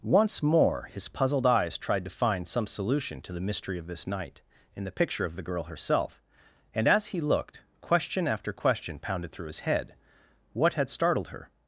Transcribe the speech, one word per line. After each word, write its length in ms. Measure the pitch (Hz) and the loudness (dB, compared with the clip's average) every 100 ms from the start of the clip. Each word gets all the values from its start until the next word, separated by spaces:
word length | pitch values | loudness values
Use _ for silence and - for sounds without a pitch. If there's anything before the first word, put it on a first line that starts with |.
Once 380 | 104 180 214 - | 4 4 4 2
more 480 | 147 165 113 67 - | 4 6 4 2 -6
his 160 | - - | -8 -8
puzzled 380 | - 135 139 | 0 0 4
eyes 320 | 123 113 87 - | 4 4 2 -4
tried 260 | - 101 | 0 0
to 60 | 92 | 0
find 380 | - 117 95 87 | 0 2 2 0
some 180 | 120 | -2
solution 560 | 104 - 98 143 - - | -2 -2 0 0 -2 -8
to 100 | - | -6
the 100 | 87 | -4
mystery 360 | 95 104 - 90 | -2 -2 -4 -6
of 80 | |
this 220 | 82 82 - | -4 -6 -4
night 340 | 98 78 - _ _ _ | -4 -6 -12 _ _ _
in 80 | - | -8
the 80 | 95 | -8
picture 340 | - 170 - | 0 0 2
of 100 | 90 | -2
the 80 | 85 | -2
girl 220 | 87 87 | -4 -4
herself, 580 | 80 78 - 143 73 - _ _ - _ _ | -4 -6 0 0 0 -8 _ _ -20 _ _
and 140 | 113 117 | 0 2
as 200 | 202 - | 2 2
he 140 | 175 | -2
looked, 400 | 147 95 - - _ _ | 2 0 0 -16 _ _
question 460 | - 170 - 190 165 | 0 2 2 0 0
after 240 | 110 - | 0 -4
question 460 | - 139 117 - 76 | 0 2 2 -4 -8
pounded 340 | - 92 85 | -4 -4 -4
through 180 | - 80 | -6 -6
his 140 | - | -6
head. 340 | - 98 - - _ _ _ _ _ | -2 -2 -2 -16 _ _ _ _ _
What 220 | 117 165 | 0 2
had 140 | 160 135 | 2 -2
startled 400 | - 170 139 87 | 0 2 2 -2
her? 220 | - - _ | -10 -16 _